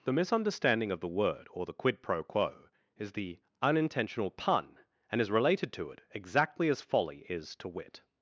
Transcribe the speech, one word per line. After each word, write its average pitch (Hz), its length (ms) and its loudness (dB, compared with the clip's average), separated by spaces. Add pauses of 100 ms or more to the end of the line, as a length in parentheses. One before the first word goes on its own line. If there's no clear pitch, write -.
The 131 100 0
misunderstanding 151 760 2
of 87 80 0
the 87 80 -4
word 87 440 0
or 90 120 -6
the 82 120 -8
quid - 260 0
pro 85 220 -2
quo - 460 -2 (280)
is 104 140 -8
the 92 280 -8 (220)
unintentional 131 680 0
pun, - 460 -2 (340)
and 117 100 0
is 104 80 0
related 127 440 2
to 76 180 -8
it - 100 -16 (120)
exactly 139 580 0
as 135 100 2
folly 78 480 -2
is 82 260 -6
to - 140 -10
wit. 85 340 -12 (200)